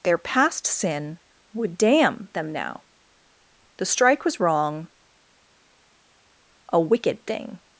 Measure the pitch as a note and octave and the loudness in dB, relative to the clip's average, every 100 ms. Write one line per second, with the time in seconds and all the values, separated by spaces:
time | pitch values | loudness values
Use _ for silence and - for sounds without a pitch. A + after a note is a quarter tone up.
0 | F3+ E3+ - B3+ D4+ - - - F#3+ D3 | 0 0 0 2 2 0 -6 -2 -2 -4
1 | D3 E3 _ _ _ A3 A3 E3+ G#3+ D4+ | -8 -12 _ _ _ -6 -6 2 4 6
2 | G#3 - F#3 F3+ D#3 D#3 C2 - _ _ | 4 0 -10 -8 -6 -6 -8 -10 _ _
3 | _ _ _ _ _ _ _ - G3 - | _ _ _ _ _ _ _ -8 -4 2
4 | B3 D4 E4+ - F3 D#3 D3+ D3+ E3 _ | 4 4 -2 0 0 2 0 -4 -12 _
5 | _ _ _ _ _ _ _ _ _ _ | _ _ _ _ _ _ _ _ _ _
6 | _ _ _ _ _ _ - F3 D#3+ A#3+ | _ _ _ _ _ _ 0 0 2 2
7 | E3+ - - A3 - F#3+ _ | 2 -4 -8 -8 -8 -16 _